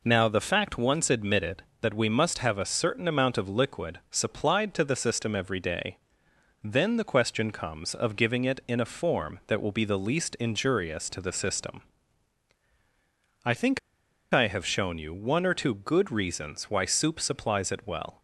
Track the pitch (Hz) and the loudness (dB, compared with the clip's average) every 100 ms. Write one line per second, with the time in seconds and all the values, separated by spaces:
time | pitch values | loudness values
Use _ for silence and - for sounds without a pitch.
0 | 117 117 113 104 - 196 202 - 120 156 | 6 6 6 4 2 0 0 0 0 2
1 | - 123 104 101 87 95 - _ 113 104 | 2 0 2 0 0 -8 -16 _ -2 0
2 | 110 117 170 - 123 101 92 - 175 - | 2 4 2 2 0 0 -2 0 -2 0
3 | 175 147 131 117 95 104 139 - 82 82 | -2 2 2 0 -2 0 0 -2 -10 -10
4 | _ - 113 - 147 190 214 - 147 131 | _ -4 -4 0 2 2 0 -2 0 0
5 | 120 - 110 104 92 95 90 87 - - | 0 -2 -2 -2 -2 -4 -2 -4 -6 -10
6 | _ _ _ _ _ _ 107 120 196 233 | _ _ _ _ _ _ 0 2 2 0
7 | - 135 117 - 110 - 85 78 82 - | 2 2 2 0 -2 -2 -8 -6 -8 -2
8 | 117 104 113 123 127 135 - 120 117 - | -2 2 2 4 0 -2 -2 -2 -2 -2
9 | 170 120 76 - - 110 107 110 104 101 | 0 0 -2 -10 -2 0 0 0 0 0
10 | 98 160 - - 117 104 135 120 82 78 | 0 -2 -4 -4 -4 0 0 0 -2 -6
11 | - - 90 - 98 - - - - _ | -8 -6 -6 -2 -2 -2 -6 -12 -20 _
12 | _ _ _ _ _ _ _ _ _ _ | _ _ _ _ _ _ _ _ _ _
13 | _ _ _ _ 120 117 247 269 _ _ | _ _ _ _ -2 2 2 0 _ _
14 | _ _ _ 143 110 98 - - 95 82 | _ _ _ 2 4 0 -2 0 0 -2
15 | 78 90 110 160 180 170 147 101 101 170 | -8 -6 0 0 2 0 -2 -2 2 2
16 | 202 110 90 - 76 71 - 101 92 - | 2 0 -2 -4 -8 -10 -2 0 0 2
17 | 156 165 - - - 101 95 92 - 80 | 0 0 -4 -2 0 0 0 -4 -4 -6
18 | - - | -6 -12